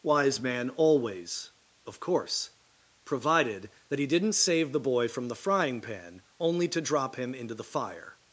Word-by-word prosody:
Wise 145 -3 +4
man 125 0 -2
always, 115 - +1 0.3
of - - -15
course, - - -1 0.5
provided - - +1 0.2
that 140 - -2
he 140 - +1
didn't 175 +8 +2
save 165 -6 +4
the 150 - +1
boy 125 -4 +1
from 125 -1 -6
the 120 - -6
frying 155 - +1
pan 90 -5 -12 0.2
only 170 +1 +1
to 165 - -1
drop 145 -3 -1
him 125 0 -5
into 115 -2 -9
the - - -10
fire. - - -7
135 Hz, 165 wpm, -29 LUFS, 120-160 Hz, 0.5 s, Wise